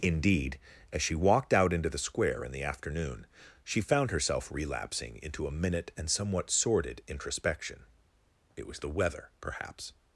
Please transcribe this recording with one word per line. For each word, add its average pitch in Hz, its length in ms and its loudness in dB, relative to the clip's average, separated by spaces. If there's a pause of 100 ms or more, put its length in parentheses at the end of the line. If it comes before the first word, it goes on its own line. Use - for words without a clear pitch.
Indeed, 80 580 2 (320)
as 87 100 -2
she - 140 0
walked 98 380 6
out 92 200 6
into 82 160 0
the 76 80 -4
Square 65 460 0
in 62 80 -8
the 67 120 -6
afternoon 71 640 -4 (360)
she - 180 0
found 139 300 2
herself 71 400 0
relapsing 64 720 -6
into 73 260 -6
a 71 40 -4
minute 85 440 0
and 78 140 -6
somewhat 98 400 0
sordid 95 580 2
introspection. - 760 -4 (720)
It - 120 -10
was - 120 -12
the 73 100 -4
weather, 87 500 0
perhaps. - 540 -10 (220)